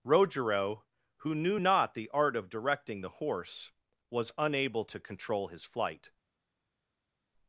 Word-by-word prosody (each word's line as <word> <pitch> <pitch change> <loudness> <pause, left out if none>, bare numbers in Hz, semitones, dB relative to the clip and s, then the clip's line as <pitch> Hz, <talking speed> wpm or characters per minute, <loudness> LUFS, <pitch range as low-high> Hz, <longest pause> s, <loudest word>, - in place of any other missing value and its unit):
Rogero, 110 - +4 0.3
who 155 +1 -3
knew 180 +7 +2
not 190 -1 +5
the 110 -1 -7
art 145 -3 +4
of 95 - -5
directing 120 -1 -2
the 95 - -7
horse, - - -5 0.4
was 120 -1 -2
unable 135 -7 +1
to - - -11
control 100 -2 -4
his 85 -2 -13
flight. - - -4
120 Hz, 130 wpm, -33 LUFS, 105-150 Hz, 0.4 s, not